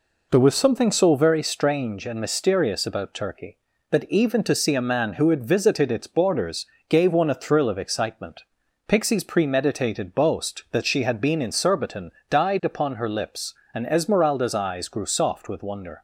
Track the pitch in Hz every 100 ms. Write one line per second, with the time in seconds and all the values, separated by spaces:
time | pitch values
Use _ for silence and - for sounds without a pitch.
0 | _ _ _ 135 135 - 269 247 233 -
1 | 180 139 160 160 147 - 143 143 123 98
2 | 120 113 107 - 190 190 135 90 110 101
3 | 95 - 101 - 92 _ _ _ _ 151
4 | 151 190 240 226 - 147 - 135 123 123
5 | 110 - 160 156 117 190 202 - 139 110
6 | - - 190 147 85 80 - _ _ 156
7 | 180 165 160 131 - 151 127 95 92 -
8 | 113 - 85 - _ _ _ _ - 214
9 | - 208 - - 147 135 143 - 123 104
10 | 90 - 156 98 - - _ 120 - 143
11 | 123 113 139 160 117 - 175 185 110 104
12 | 87 _ _ 143 185 196 156 - 143 110
13 | 113 107 95 - - _ _ 113 120 165
14 | 165 202 151 139 120 110 98 90 90 113
15 | 95 - 123 - - 95 101 101 87 78